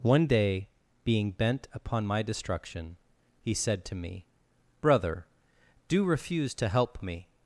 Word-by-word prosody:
"One 135 +6 +6
day, 100 -8 +3 0.4
being 105 -3 +2
bent 115 +7 0
upon 115 -3 -3
my 105 +1 +1
destruction, 90 -6 -6 0.4
he 115 - -2
said 105 -3 0
to - - -8
me: 90 +1 -9 0.6
"'Brother, 90 - +4 0.6
do 185 +5 +4
refuse 160 -5 0
to 115 - 0
help 125 -4 +1
me. 90 -1 -8
110 Hz, 135 wpm, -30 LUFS, 95-125 Hz, 0.6 s, One